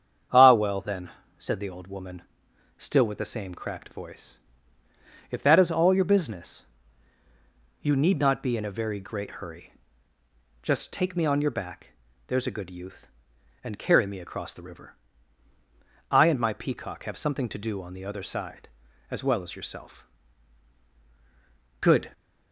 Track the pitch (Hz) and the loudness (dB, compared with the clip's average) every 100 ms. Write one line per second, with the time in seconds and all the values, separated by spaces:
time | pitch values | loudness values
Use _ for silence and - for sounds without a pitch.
0 | _ _ _ 127 131 117 104 98 104 95 | _ _ _ 10 10 8 2 -2 -4 -8
1 | 90 - _ _ - 104 98 90 92 95 | -8 -16 _ _ -6 -4 -4 -8 -10 -10
2 | 92 90 - _ _ _ _ _ - 143 | -10 -12 -16 _ _ _ _ _ 2 4
3 | 113 104 107 113 95 87 - 92 - - | 4 0 -6 -6 -8 -8 -8 -10 -12 -12
4 | 85 85 - - _ _ _ _ _ _ | -12 -14 -18 -20 _ _ _ _ _ _
5 | - - - 120 143 165 175 160 175 190 | -20 -20 -10 -2 6 6 6 4 4 4
6 | 170 202 139 92 - - - _ _ _ | 4 2 2 -8 -12 -18 -20 _ _ _
7 | _ _ _ _ _ _ _ _ 147 139 | _ _ _ _ _ _ _ _ 0 2
8 | 160 160 139 135 127 113 104 98 110 104 | 2 4 2 2 -2 -2 -4 -4 -4 -4
9 | 95 104 104 - 90 82 - _ _ _ | -4 -6 -6 -8 -12 -12 -18 _ _ _
10 | _ _ _ _ _ _ - 139 - - | _ _ _ _ _ _ -2 -2 -2 -4
11 | 185 170 156 143 147 113 90 - - _ | -2 0 0 2 0 -2 -8 -14 -20 _
12 | _ _ - 127 123 104 90 90 92 - | _ _ -4 -2 -2 -4 -10 -10 -12 -14
13 | - _ _ _ _ _ 120 107 - 160 | -20 _ _ _ _ _ -12 -8 4 4
14 | 101 98 87 101 85 - 87 87 - _ | 4 -8 -8 -8 -8 -12 -14 -16 -18 _
15 | _ _ _ _ _ _ _ _ _ _ | _ _ _ _ _ _ _ _ _ _
16 | _ 135 135 127 117 107 - 120 - 82 | _ 4 4 2 -2 -4 -8 -8 -10 -10
17 | - 98 151 143 120 110 110 101 87 92 | -8 -4 -4 -2 -4 -4 -4 -4 -8 -8
18 | 95 101 92 110 90 - - _ - _ | -8 -6 -6 -6 -6 -14 -20 _ -20 _
19 | _ 120 131 113 90 95 - - - - | _ -4 0 0 -2 -8 -6 -8 -12 -20
20 | _ _ _ _ _ _ _ _ _ _ | _ _ _ _ _ _ _ _ _ _
21 | _ _ _ _ _ _ _ _ 170 143 | _ _ _ _ _ _ _ _ 4 4
22 | - - _ _ _ | 2 -20 _ _ _